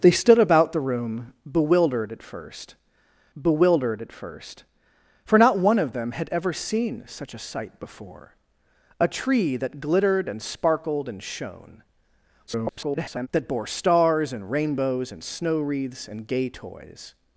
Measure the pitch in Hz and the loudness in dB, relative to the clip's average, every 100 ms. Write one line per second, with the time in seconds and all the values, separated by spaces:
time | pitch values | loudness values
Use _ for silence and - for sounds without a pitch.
0 | 180 - - 233 185 160 165 160 135 123 | 8 6 6 8 8 6 4 0 -2 -2
1 | 117 113 117 _ 147 151 151 175 165 123 | -4 -6 -10 _ -4 0 4 4 4 0
2 | 107 113 - 92 78 - - _ _ _ | -4 -8 -12 -14 -14 -16 -20 _ _ _
3 | _ _ _ 147 147 151 180 165 123 107 | _ _ _ -2 0 4 6 6 2 -4
4 | 113 - 90 78 - - _ _ _ _ | -8 -12 -14 -14 -18 -20 _ _ _ _
5 | _ _ - 214 226 202 185 226 147 120 | _ _ 2 6 6 6 2 2 0 -4
6 | 117 117 170 175 180 151 - 220 233 110 | -6 -6 -4 -2 -4 -6 -4 -4 -4 -6
7 | 101 - 143 110 - 117 107 _ - - | -12 -14 -14 -14 -10 -10 -10 _ -16 -14
8 | 98 - - _ _ _ _ _ _ _ | -18 -18 -20 _ _ _ _ _ _ _
9 | 139 - - 262 170 127 131 139 143 180 | -2 -2 0 2 2 -2 -4 -6 0 2
10 | 196 190 170 107 - - 165 156 156 147 | 2 0 -2 -8 -10 -2 0 0 -2 -4
11 | 131 95 - - 117 90 87 113 _ _ | -6 -10 -12 -10 -12 -12 -20 -20 _ _
12 | _ _ _ _ - 117 113 - 151 143 | _ _ _ _ -8 -4 -4 -4 -6 -4
13 | - - 127 160 123 123 - - 185 170 | -6 -8 -4 -4 -2 -6 -6 -4 2 4
14 | 165 156 147 120 95 143 151 135 135 127 | 4 2 -2 -6 -4 -2 -2 -2 -2 -2
15 | 127 85 - - 165 160 143 139 135 127 | -4 -10 -14 -6 -2 -2 -2 -4 -6 -8
16 | - 107 107 127 127 - 92 80 78 - | -12 -12 -4 -4 -4 -8 -16 -16 -18 -20
17 | - _ _ | -20 _ _